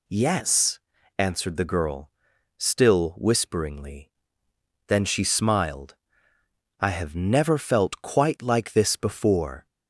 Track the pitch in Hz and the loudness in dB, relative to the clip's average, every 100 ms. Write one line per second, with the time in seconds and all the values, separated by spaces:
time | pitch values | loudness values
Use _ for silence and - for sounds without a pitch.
0 | _ 98 135 175 - - - - _ _ | _ -2 0 0 0 0 0 -4 _ _
1 | _ - 95 90 95 82 87 90 80 69 | _ -2 -2 -2 -6 -4 -2 0 -2 -4
2 | 73 _ _ _ _ _ - - 123 92 | -14 _ _ _ _ _ -6 4 6 6
3 | 82 85 107 117 - 87 78 71 71 71 | 2 -2 0 0 0 -4 -6 -8 -14 -16
4 | 71 _ _ _ _ _ _ _ _ 104 | -20 _ _ _ _ _ _ _ _ 0
5 | 98 - 98 - 110 104 82 69 67 _ | 0 -2 -2 0 2 2 0 -6 -16 _
6 | _ _ _ _ _ _ _ _ 98 87 | _ _ _ _ _ _ _ _ -4 -4
7 | 80 80 92 131 160 151 - 120 92 - | -6 -4 0 2 2 -2 0 2 2 -2
8 | - - 147 - 123 117 - 110 104 - | -2 2 2 0 0 0 2 2 2 0
9 | 107 - 110 92 73 65 _ _ | -4 0 2 2 0 -10 _ _